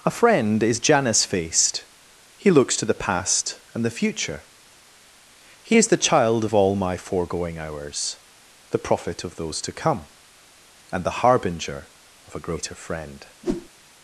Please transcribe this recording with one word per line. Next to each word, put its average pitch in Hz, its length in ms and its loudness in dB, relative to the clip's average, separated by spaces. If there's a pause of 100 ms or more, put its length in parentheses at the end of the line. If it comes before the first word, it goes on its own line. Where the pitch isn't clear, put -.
A 175 60 2
friend 117 540 4
is 113 160 2
Janus 135 460 4
faced; - 600 -2 (500)
he - 140 2
looks 147 280 6
to 113 100 -4
the 107 120 0
past - 600 -2 (140)
and 113 100 -2
the 113 120 -4
future. - 480 -4 (1160)
He - 160 2
is 226 120 6
the - 120 2
child 117 460 2
of 107 100 -2
all 101 220 4
my 92 220 -2
foregoing 87 600 -4
hours, 73 600 -8 (500)
the - 100 -2
prophet - 440 -4
of 90 140 -12
those 80 260 -8
to - 80 -8
come, 113 340 -2 (880)
and 92 100 -4
the 85 220 -2
harbinger 85 640 0 (380)
of - 80 -20
a - 100 -10
greater - 300 -8
friend. 73 500 -12 (800)